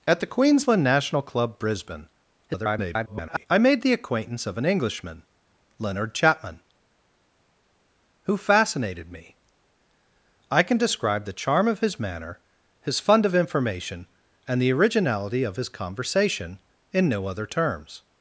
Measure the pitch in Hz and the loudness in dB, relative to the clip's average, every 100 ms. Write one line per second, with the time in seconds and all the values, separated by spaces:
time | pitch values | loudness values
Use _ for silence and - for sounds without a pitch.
0 | - 170 214 - 277 285 - 214 131 139 | 2 0 0 2 4 4 4 4 4 2
1 | 139 147 - 120 120 107 110 101 - 78 | 2 -4 -2 -2 -2 -2 -2 -2 -6 -14
2 | 78 _ _ _ _ 95 107 107 92 110 | -14 _ _ _ _ -6 -2 -2 -2 -4
3 | 113 101 82 - - 190 247 277 262 233 | -4 -8 -8 -10 2 4 6 4 2 0
4 | - 117 113 120 110 95 147 196 113 - | -2 -4 -4 -6 -6 -2 0 0 -2 -4
5 | 87 80 _ _ _ _ _ _ 110 95 | -12 -16 _ _ _ _ _ _ -6 -4
6 | 110 - 160 151 92 82 _ _ _ _ | -4 2 2 2 -8 -16 _ _ _ _
7 | _ _ _ _ _ _ _ _ _ _ | _ _ _ _ _ _ _ _ _ _
8 | _ _ - 202 - 208 220 - 107 85 | _ _ -4 -4 4 4 4 -2 -6 -6
9 | 82 90 87 _ _ _ _ _ _ _ | -12 -16 -18 _ _ _ _ _ _ _
10 | _ _ _ _ _ 147 185 240 226 - | _ _ _ _ _ 2 4 2 2 0
11 | 110 104 104 92 - 151 226 208 214 - | 0 0 -4 -6 0 2 2 0 -4 -2
12 | 104 85 80 - _ _ _ _ - - | -6 -6 -10 -14 _ _ _ _ -6 -2
13 | - 220 208 180 170 147 123 90 - 87 | 4 4 4 2 2 0 -2 -4 -8 -12
14 | 87 _ _ _ - 127 127 127 214 226 | -14 _ _ _ -4 2 2 4 2 2
15 | 165 104 101 123 120 95 123 - 90 95 | 0 -2 -2 -4 -4 -4 -8 -8 -10 -8
16 | 127 196 202 - 85 95 _ _ _ 190 | -2 0 0 -2 -8 -12 _ _ _ 0
17 | 180 104 95 95 107 - 160 82 80 - | 2 0 -4 -6 -6 -2 -2 -4 -10 -20
18 | _ _ | _ _